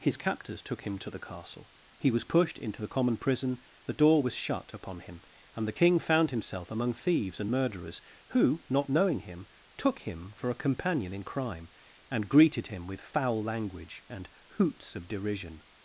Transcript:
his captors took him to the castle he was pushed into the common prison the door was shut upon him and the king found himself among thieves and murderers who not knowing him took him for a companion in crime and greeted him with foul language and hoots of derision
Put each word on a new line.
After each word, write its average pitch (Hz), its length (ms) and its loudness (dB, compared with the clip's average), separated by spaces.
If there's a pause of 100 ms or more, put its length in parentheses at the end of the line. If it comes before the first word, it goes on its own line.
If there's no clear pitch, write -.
his - 160 2
captors - 460 -4
took - 180 -6
him 101 160 -4
to - 140 -8
the 92 80 -8
castle - 500 -12 (300)
he 135 100 4
was 117 140 2
pushed - 340 2
into 113 240 -6
the 107 60 -4
common 123 300 2
prison 127 440 0 (240)
the 123 80 -4
door 151 300 6
was 123 120 0
shut - 400 -4
upon 92 280 -10
him 87 200 -14 (360)
and 107 100 0
the 107 100 -4
king 175 220 6
found 160 320 2
himself 104 400 -4
among 117 240 0
thieves 123 460 -2
and 104 120 0
murderers 107 520 -2 (260)
who 165 400 4
not 139 220 0
knowing 151 320 2
him 92 260 -10 (300)
took - 220 0
him 90 360 -8
for - 140 -4
a 120 120 -4
companion 131 520 0
in 98 100 -6
crime 92 460 -6 (420)
and 110 160 -2
greeted 147 400 6
him 90 200 -8
with 95 120 -8
foul 123 420 0
language 104 680 -6
and 98 180 -10 (200)
hoots - 500 -2
of 90 100 -10
derision 95 540 -6 (240)